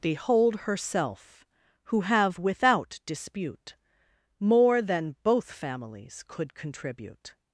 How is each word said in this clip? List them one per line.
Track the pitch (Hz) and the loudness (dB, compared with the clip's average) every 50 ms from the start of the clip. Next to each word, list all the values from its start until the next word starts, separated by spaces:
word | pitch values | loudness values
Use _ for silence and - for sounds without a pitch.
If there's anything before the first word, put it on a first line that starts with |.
Behold | - 165 156 - - - 247 226 233 233 220 208 | 0 -2 -4 -2 0 2 4 6 4 4 2 -2
herself, | - - 202 185 - - - 139 139 120 98 - - - - _ _ _ _ _ _ _ _ _ _ | -4 -4 -4 -4 -6 -4 -2 -2 -2 -2 -6 -12 -20 -20 -20 _ _ _ _ _ _ _ _ _ _
who | - 233 214 | -2 -2 -2
have | 175 190 233 214 202 190 175 | 0 2 2 4 2 2 0
without | - 175 196 190 - - 254 240 170 120 _ - - _ | -2 -2 -4 -2 4 4 4 4 4 -2 _ -14 -16 _
dispute, | - 160 - - - _ 196 180 143 - _ _ - - _ _ _ _ _ _ _ _ _ _ _ _ _ | -10 -10 -10 -10 -12 _ -8 -8 -8 -8 _ _ -20 -20 _ _ _ _ _ _ _ _ _ _ _ _ _
More | 202 208 233 240 247 247 240 240 | 2 4 6 8 8 6 6 2
than | 220 190 180 170 160 156 139 _ | 0 0 -2 -2 -2 -4 -8 _
both | _ 214 240 247 - - | _ 2 2 2 0 -4
families | - - - 139 127 127 120 110 110 101 107 120 - - - | -12 -8 -8 -6 -6 -8 -10 -12 -14 -16 -18 -18 -18 -20 -18
could | - - - 160 139 _ | -14 -6 -6 -6 -6 _
contribute. | - - 151 139 - - 135 123 - 110 95 - _ _ - _ _ _ _ | -10 -10 -10 -10 -8 -8 -10 -8 -10 -14 -16 -16 _ _ -20 _ _ _ _